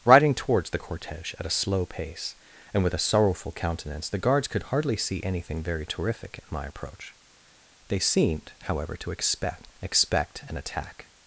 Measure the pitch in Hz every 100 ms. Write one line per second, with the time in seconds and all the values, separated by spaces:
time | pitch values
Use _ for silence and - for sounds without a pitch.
0 | 120 139 151 131 - 110 85 - - 82
1 | - 80 82 - 87 - - 95 90 -
2 | 80 90 - - - - - 101 90 85
3 | - - 104 87 82 - 87 82 76 73
4 | - 98 117 139 135 - - 135 156 110
5 | - 92 95 90 - 82 82 82 78 -
6 | 92 - - - - 73 71 - 73 -
7 | - - - - - - - - - 98
8 | - 190 127 78 - - - 80 78 78
9 | - 85 - - 92 - - - 92 -
10 | - 85 - - 143 78 - - 85 -
11 | - -